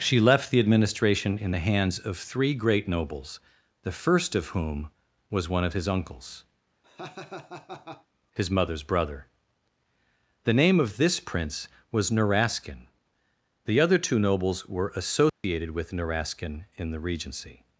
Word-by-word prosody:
She 135 -6 +4
left 135 +5 +6
the 125 - +4
administration 105 -2 +3
in 100 -3 -4
the 90 0 -1
hands 95 +1 +1
of 100 -5 -7
three 135 +3 -1
great 110 -4 +1
nobles, 85 -5 -5 0.4
the - - -5
first 180 +1 +1
of - - -1
whom 75 -4 -5 0.4
was 95 -4 -2
one 90 -1 0
of 85 - -2
his 100 0 -3
uncles, 95 -4 -6 1.9
his 100 -4 -2
mother's 85 -5 0
brother. 75 -4 -2 1.2
The 115 - +3
name 170 +7 +6
of 110 -8 -1
this 170 +6 +3
prince 80 -4 -5 0.2
was 105 -2 +1
Naraskin. 105 - 0 0.8
The 110 - +3
other 175 +4 +6
two 160 -9 0
nobles 95 -2 0
were 95 0 -4
associated 90 - 0
with 85 +1 -6
Naraskin 80 -1 -5
in 85 -4 -6
the 80 -1 -7
regency. 85 -1 -8
95 Hz, 140 wpm, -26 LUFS, 85-115 Hz, 1.9 s, left